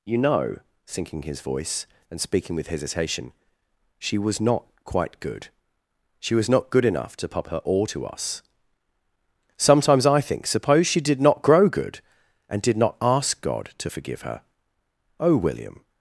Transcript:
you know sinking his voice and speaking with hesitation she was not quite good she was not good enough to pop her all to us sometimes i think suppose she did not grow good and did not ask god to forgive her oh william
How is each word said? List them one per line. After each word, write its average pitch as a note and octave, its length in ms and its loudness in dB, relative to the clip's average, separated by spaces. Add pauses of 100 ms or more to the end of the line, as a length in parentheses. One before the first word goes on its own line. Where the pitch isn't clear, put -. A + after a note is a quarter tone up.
you A2+ 120 -2
know G#2 400 0 (280)
sinking D#2+ 380 -8
his C#2+ 180 -8
voice C2+ 440 -6 (240)
and E2 100 -12
speaking - 360 -2
with D#2+ 120 -6
hesitation D2+ 680 -6 (680)
she - 180 -4
was G#2 240 -2
not A2+ 240 0 (180)
quite - 360 -4
good A1+ 300 -10 (720)
she - 160 -2
was A2 140 2
not B2+ 200 4
good B2+ 160 4
enough F2 320 -2
to E2 120 -8
pop - 180 -6
her E2 120 -6
all F#2+ 260 0
to C2+ 220 -6
us - 360 -10 (1120)
sometimes C#3+ 500 4
i C#3+ 140 4
think - 260 -6
suppose E3 400 2
she F3 140 0
did C#3 200 0
not C#3+ 220 4
grow F3 260 6
good - 320 -4 (480)
and G2+ 140 -4
did A2+ 140 2
not A2+ 240 2
ask B2+ 400 0
god A1+ 380 -4
to - 120 -8
forgive C2 320 -10
her A#1 220 -10 (760)
oh E3 180 4
william A1+ 460 -4 (180)